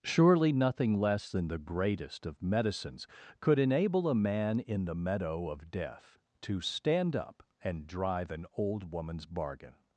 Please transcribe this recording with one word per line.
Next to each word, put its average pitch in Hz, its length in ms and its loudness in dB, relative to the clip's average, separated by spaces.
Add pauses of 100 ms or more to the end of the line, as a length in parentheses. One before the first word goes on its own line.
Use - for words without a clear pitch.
Surely 165 480 6
nothing 131 480 4
less 104 320 2
than 90 200 0
the 80 100 -2
greatest 85 680 -2
of 80 160 -8
medicines 95 640 -2 (340)
could 151 180 4
enable 170 500 2
a 143 60 2
man 107 460 2
in 101 240 -2
the 85 100 -4
meadow 85 560 -4
of 76 200 -10
death - 480 -8 (240)
to 98 180 -2
stand 160 560 -2
up - 260 -8 (200)
and 82 240 -6
drive 90 440 -4
an 82 160 -8 (100)
old 101 360 -4
woman's 82 340 -6
bargain. 71 480 -8 (220)